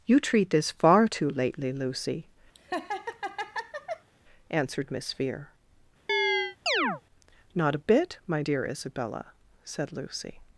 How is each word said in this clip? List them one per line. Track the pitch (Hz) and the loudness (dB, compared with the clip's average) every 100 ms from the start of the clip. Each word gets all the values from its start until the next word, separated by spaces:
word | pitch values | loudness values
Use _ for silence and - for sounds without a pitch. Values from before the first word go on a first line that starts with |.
"You | - 269 | 6 4
treat | - 226 185 | 6 2 4
this | 156 - | 2 0
far | - 160 196 226 | 4 8 8 6
too | - 147 | 2 -2
lately, | 139 127 - 135 | 0 -2 -2 -6
Lucy," | 135 131 127 - 147 - _ - - - 349 - 403 427 - 392 403 415 427 466 587 587 640 _ _ - - _ | -2 -4 -4 -4 -6 -10 _ -20 -20 -8 -8 -6 -8 -8 -10 -10 -8 -8 -8 -10 -14 -10 -12 _ _ -20 -20 _
answered | 160 131 - 139 | -4 -2 -6 -6
Miss | 120 - | -8 -8
Vere. | - 135 117 143 _ _ _ _ _ - 403 392 392 381 370 698 508 - 151 _ _ - - _ | -6 -6 -6 -14 _ _ _ _ _ -2 0 2 0 -2 -6 -2 0 0 -2 _ _ -20 -20 _
"Not | 180 151 147 | 0 0 0
a | |
bit, | - 240 359 - - | 4 4 4 -8 -4
my | 151 | -2
dear | 147 139 - | 0 -2 -2
Isabella," | 135 135 135 113 - - _ _ _ | -6 -8 -6 -6 -8 -12 _ _ _
said | - - 143 | -12 -6 -6
Lucy. | 143 - - - - - | -6 -10 -10 -12 -14 -20